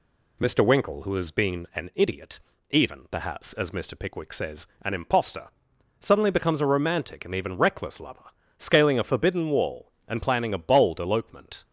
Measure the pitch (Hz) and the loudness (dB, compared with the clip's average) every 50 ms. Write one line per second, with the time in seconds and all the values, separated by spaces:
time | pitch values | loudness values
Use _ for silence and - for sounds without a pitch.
0 | _ _ _ _ _ _ _ _ 117 123 - - 104 107 135 139 - - 71 71 | _ _ _ _ _ _ _ _ -2 0 4 4 6 6 6 4 2 -2 -8 -8
1 | - 98 98 92 90 80 _ - 107 95 90 87 87 - - 87 80 87 _ - | -6 -4 -2 -2 -4 -2 _ 0 0 0 -2 -6 -8 -8 -10 -10 -10 -8 _ 0
2 | 196 156 85 71 80 _ - - _ _ _ _ _ _ - 156 131 - 76 67 | 0 0 0 -8 -14 _ -18 -20 _ _ _ _ _ _ 2 2 2 2 -2 -14
3 | - _ - 82 85 92 71 - - - - - 98 85 95 92 85 - - _ | -12 _ -8 -6 -6 -6 -8 -6 -8 -10 -6 -6 -6 -6 -6 -8 -8 -8 -10 _
4 | - 95 - - 78 _ - - 98 78 76 78 - _ _ _ - 98 98 87 | -10 -10 -8 -10 -10 _ -6 -6 -6 -6 -6 -10 -12 _ _ _ -8 -6 -6 -6
5 | 85 _ - 185 - - - 80 - - _ _ _ _ _ _ _ _ _ _ | -2 _ 0 0 0 -2 -10 -12 -14 -16 _ _ _ _ _ _ _ _ _ _
6 | - - 208 202 214 202 170 180 - 170 160 139 147 139 139 143 147 160 175 165 | 2 2 2 4 4 2 0 2 0 0 0 2 2 2 2 2 2 0 -2 -2
7 | 135 - - - - 87 92 95 92 98 92 90 165 190 - - - 73 - - | -4 -6 -14 -14 -10 -6 -6 -4 -4 -4 0 2 2 2 2 -2 -10 -10 -10 -12
8 | - - 131 - - - _ _ _ _ _ _ - - 165 151 151 147 135 120 | -14 -16 -16 -18 -20 -20 _ _ _ _ _ _ 0 4 4 6 6 6 4 2
9 | 107 - 139 113 160 185 175 175 165 156 147 123 87 71 64 - - _ _ _ | 2 0 0 2 2 0 0 0 -2 0 0 0 0 0 -4 -10 -16 _ _ _
10 | _ - 113 113 - 135 127 120 117 113 101 90 82 - 127 143 123 90 80 - | _ -8 -6 -4 0 0 0 0 0 -2 -4 -4 2 4 6 6 6 4 2 -2
11 | 87 90 104 113 104 _ - 69 - _ - - - _ | -2 0 0 0 -2 _ -20 -20 -18 _ -20 -20 -18 _